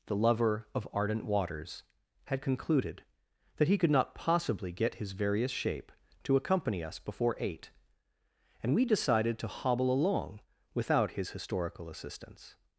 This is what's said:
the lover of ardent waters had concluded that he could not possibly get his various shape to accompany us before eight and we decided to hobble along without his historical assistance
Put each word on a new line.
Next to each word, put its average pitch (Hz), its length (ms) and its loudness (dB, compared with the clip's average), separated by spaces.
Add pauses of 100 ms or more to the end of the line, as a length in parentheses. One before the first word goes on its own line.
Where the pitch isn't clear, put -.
the 107 80 -2
lover 113 580 2
of 107 180 -4
ardent 104 340 0
waters 87 580 -2 (420)
had 135 160 -4
concluded 127 640 0 (540)
that 143 100 4
he 190 100 4
could 160 120 4
not 139 260 4
possibly 107 560 0
get 110 240 0
his 101 160 -6
various 104 400 0
shape 80 400 -4 (320)
to 135 120 2
accompany 131 480 0
us 80 160 -8
before - 380 -2
eight 95 320 -4 (920)
and 120 100 2
we 233 120 4
decided 117 540 2
to 110 80 -4
hobble 127 440 0
along 131 500 0 (320)
without 120 380 2
his 95 200 -4
historical 85 580 -4
assistance - 680 -14 (240)